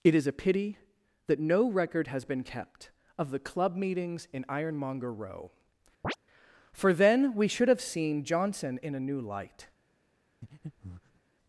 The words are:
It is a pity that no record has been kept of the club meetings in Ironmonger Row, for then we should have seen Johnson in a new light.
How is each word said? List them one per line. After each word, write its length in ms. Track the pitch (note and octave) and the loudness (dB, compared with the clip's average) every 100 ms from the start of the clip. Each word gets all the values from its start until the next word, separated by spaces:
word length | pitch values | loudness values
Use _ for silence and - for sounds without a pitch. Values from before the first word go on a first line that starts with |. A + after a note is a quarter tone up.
It 120 | E3+ | 6
is 100 | D#3 | 6
a 80 | C#3+ | 2
pity 460 | C#3 F#3+ F#3+ G#3 G3+ _ _ _ _ - | 0 0 0 -2 -8 _ _ _ _ -2
that 120 | D3 | 0
no 300 | D#3 F3+ B3 | 4 4 4
record 380 | F#3+ E3 E3 D3+ | 2 0 0 -2
has 180 | C#3 | -4
been 180 | B2 C3 | -4 -6
kept 500 | - A#2+ F#2 _ - _ _ - | -4 -10 -10 _ -20 _ _ -6
of 140 | D3 | -4
the 80 | C3+ | -4
club 360 | - F3+ F#3 F3+ | -4 0 0 0
meetings 540 | F#3+ F#3 F3 E3+ - | -2 -2 -4 -6 -8
in 140 | C3+ B2+ | -8 -4
Ironmonger 640 | C#3+ D#3+ D3+ C#3 C3+ B2 | -4 -2 -4 -4 -4 -6
Row, 400 | G#2+ G2 F2+ F2+ _ _ _ _ _ - - _ _ _ - _ | -6 -10 -10 -14 _ _ _ _ _ -8 -8 _ _ _ -20 _
for 220 | - F#3+ | 2 2
then 400 | E3+ G3+ B3 C#4 | 6 6 6 2
we 140 | G#3+ G#3+ | 2 0
should 200 | - A#3+ | 4 4
have 140 | B3 | 4
seen 420 | - E3+ D#3 D3 | 0 -2 -2 -2
Johnson 560 | C#3+ E3+ G3+ F#3+ C#3 B2+ | 0 0 0 -2 -6 -6
in 120 | D#3 | -6
a 60 | C#3 | -4
new 200 | C3 C#3 | -4 -4
light. 480 | A2 G2+ F#2 - - _ _ _ _ _ _ _ - D3+ D#3 _ F#2 F2+ _ _ _ _ | -6 -8 -10 -16 -20 _ _ _ _ _ _ _ -20 -14 -16 _ -16 -16 _ _ _ _